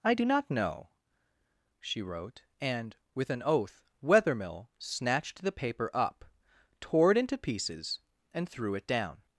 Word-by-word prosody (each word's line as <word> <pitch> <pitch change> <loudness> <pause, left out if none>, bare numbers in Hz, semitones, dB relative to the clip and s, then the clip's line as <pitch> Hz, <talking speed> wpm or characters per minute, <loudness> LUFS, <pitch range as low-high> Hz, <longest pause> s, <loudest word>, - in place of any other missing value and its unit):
"I 225 - +6
do 240 0 +2
not 280 +2 +3
know," - - -2 0.9
she 110 - -4
wrote; 90 +2 -9 0.2
and, 120 -5 -3 0.2
with 130 0 -3
an 125 -3 -3
oath, 145 -9 +1 0.2
Wethermill 120 - +4
snatched 130 +8 -1
the 195 0 0
paper 120 -4 -4
up, - - 0 0.6
tore 165 +4 +6
it 220 - +5
into 255 +3 +1
pieces, 95 - -3 0.3
and 170 +2 -3
threw 110 - -4
it 100 0 -8
down. - - -1
130 Hz, 145 wpm, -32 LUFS, -, 0.9 s, I